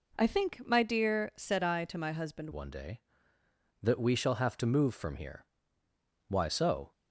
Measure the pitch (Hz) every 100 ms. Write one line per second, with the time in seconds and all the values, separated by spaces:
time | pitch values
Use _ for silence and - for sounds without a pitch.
0 | _ - 226 403 392 - - 240 226 226
1 | 220 214 214 - - 190 175 170 170 175
2 | 156 160 156 - 156 76 71 67 71 110
3 | _ _ _ _ _ _ _ _ 104 123
4 | 120 123 139 120 127 - 120 139 139 -
5 | 80 71 73 - _ _ _ _ _ _
6 | _ _ _ 98 82 - 170 73 69 _
7 | _